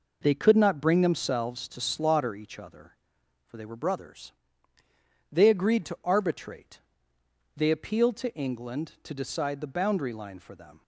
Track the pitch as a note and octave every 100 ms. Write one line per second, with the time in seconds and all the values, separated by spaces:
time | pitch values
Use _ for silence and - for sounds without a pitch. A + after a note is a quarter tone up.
0 | _ _ D3 C#3 - G#3+ G#3 D#3 D3+ F3
1 | F3+ E3+ - B2 A#2 A#2+ - - - -
2 | D#3 D#3 B2+ G2+ G#2+ - F#2 D#2 D#2 _
3 | _ _ _ _ _ A2+ G#2+ A#2 D#3 F#3
4 | E2+ - - _ _ _ _ _ _ _
5 | _ _ _ D3 G#3+ G3+ G3 A#3 D#3+ -
6 | F3 G3+ F#3 - - E2+ _ - _ _
7 | _ _ _ _ _ - D3+ D#3 - A3
8 | A#3+ - B3 E3 C3+ A#2 A#2+ C3 D#3+ _
9 | - C3 C3 - C#3+ C#3+ C#3+ F3 G3+ G3+
10 | C3 A2 G#2 F#2 - F2+ E2 E2